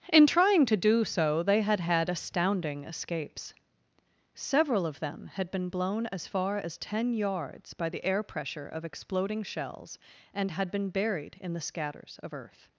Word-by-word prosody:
In 310 -3 +11
trying 355 -1 +6
to 220 -3 +3
do 220 +4 +5
so 160 -5 +1
they 200 +4 +4
had 210 -1 +2
had 170 -1 +2
astounding 175 -4 -1
escapes. 165 -1 -6 0.8
Several 270 - +2
of 155 -3 -5
them 155 +1 -6
had 190 -2 -4
been 180 -2 -2
blown 190 +5 -1
as 195 -6 -7
far 195 +2 -1
as 170 -4 -6
ten 230 +3 -2
yards 195 - -3
by 165 -1 -3
the 170 - -8
air 190 +3 +2
pressure 150 -7 -7
of 160 +1 -8
exploding 195 +5 -3
shells - - -8 0.3
and 195 -2 -2
had 190 +1 -2
been 200 -1 -2
buried 195 -4 -2
in 180 -3 -5
the 170 - -5
scatters 150 -1 -6
of - - -9
earth. - - -12
190 Hz, 175 wpm, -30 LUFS, 165-210 Hz, 0.8 s, In